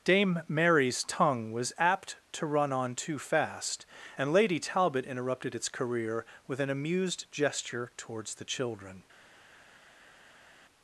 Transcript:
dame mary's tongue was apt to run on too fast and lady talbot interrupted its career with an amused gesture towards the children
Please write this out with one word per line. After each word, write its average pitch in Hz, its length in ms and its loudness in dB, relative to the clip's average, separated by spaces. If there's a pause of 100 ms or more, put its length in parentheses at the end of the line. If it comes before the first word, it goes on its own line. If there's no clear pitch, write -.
dame 185 440 4
mary's 151 560 4
tongue 120 480 2
was 120 260 -4
apt 185 400 2 (140)
to - 160 -6
run 147 260 2
on 127 220 -2
too 147 240 -6
fast 113 680 -2 (320)
and 143 160 0
lady 185 280 6
talbot 151 440 0
interrupted 127 520 -4
its - 120 -4
career 117 560 -2 (220)
with 135 140 -6
an 139 100 0
amused 170 640 -2
gesture 123 640 -2
towards 110 380 -10
the 113 100 -14
children 98 580 -6 (1800)